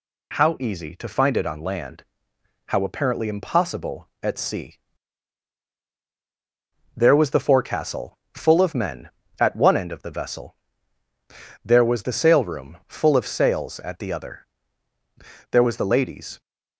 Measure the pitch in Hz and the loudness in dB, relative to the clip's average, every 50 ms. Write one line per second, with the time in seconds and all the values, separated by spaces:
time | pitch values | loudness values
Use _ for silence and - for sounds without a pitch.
0 | _ _ _ _ _ _ - - 147 165 160 - 131 113 98 82 82 76 87 _ | _ _ _ _ _ _ -2 0 0 0 0 -2 -4 -6 -4 -6 -8 -12 -10 _
1 | - 104 - - 135 143 123 107 87 85 78 76 80 90 98 87 71 67 - - | -12 -6 -2 0 0 2 0 0 -2 -2 -6 -6 -6 -6 -6 -6 -8 -10 -14 -18
2 | _ _ _ _ _ _ _ _ _ _ _ _ _ - - 101 98 95 - - | _ _ _ _ _ _ _ _ _ _ _ _ _ -2 -2 -2 -2 -2 -4 -2
3 | 147 131 120 - 113 107 104 104 - - - 170 180 170 - 92 78 82 69 90 | -2 -2 0 -2 -4 -4 -4 -8 -8 0 0 0 0 0 -6 -6 -6 -8 -8 -8
4 | - _ _ _ - 107 101 - - - - 90 71 - - _ _ _ _ _ | -14 _ _ _ -4 -4 -4 -4 -8 -6 -6 -8 -8 -10 -16 _ _ _ _ _
5 | _ _ _ _ _ _ _ _ _ _ _ _ _ _ _ _ _ _ _ _ | _ _ _ _ _ _ _ _ _ _ _ _ _ _ _ _ _ _ _ _
6 | _ _ _ _ _ _ _ _ _ _ _ _ _ _ _ _ _ _ _ 110 | _ _ _ _ _ _ _ _ _ _ _ _ _ _ _ _ _ _ _ 4
7 | 117 123 143 151 156 139 - 135 - - 135 131 127 - - 80 76 - - 67 | 6 6 6 6 4 2 2 0 4 4 4 4 2 0 -6 -6 -6 -6 -8 -8
8 | 60 - _ _ _ _ _ - - 160 165 170 185 170 - 127 107 82 65 60 | -10 -10 _ _ _ _ _ -2 2 4 4 4 4 2 0 -2 -4 -4 -6 -10
9 | - - _ _ _ _ _ - 117 110 - 110 131 180 180 113 90 85 82 80 | -16 -20 _ _ _ _ _ 0 0 0 2 4 4 4 4 4 -2 -4 -10 -10
10 | _ 87 76 80 71 - - - 65 - _ _ _ _ _ _ _ _ _ _ | _ -8 -8 -6 -8 -8 -10 -12 -14 -16 _ _ _ _ _ _ _ _ _ _
11 | _ _ _ _ _ _ - - - - - _ _ 104 120 123 120 117 120 110 | _ _ _ _ _ _ -20 -20 -20 -20 -20 _ _ 4 6 6 6 4 0 -2
12 | - 127 117 - - 160 165 147 110 87 80 69 65 71 85 - _ _ - - | -2 -6 -4 2 4 4 4 4 2 0 -6 -8 -10 -14 -18 -20 _ _ -8 0
13 | - 156 143 127 113 - - - 147 127 95 80 71 67 - - - 85 90 _ | 2 4 4 4 0 -2 -2 0 0 2 2 0 -4 -8 -12 -12 -10 -12 -8 _
14 | 104 95 87 78 73 64 - - _ _ _ _ _ _ _ _ _ _ _ _ | -6 -6 -6 -6 -6 -12 -14 -16 _ _ _ _ _ _ _ _ _ _ _ _
15 | _ _ _ _ - - - - _ _ - 123 123 120 110 - 104 98 113 139 | _ _ _ _ -20 -20 -20 -20 _ _ 4 4 4 4 0 -2 0 2 2 0
16 | 131 - 73 76 - - - - _ _ _ _ _ _ _ | 0 -2 -8 -14 -14 -16 -16 -18 _ _ _ _ _ _ _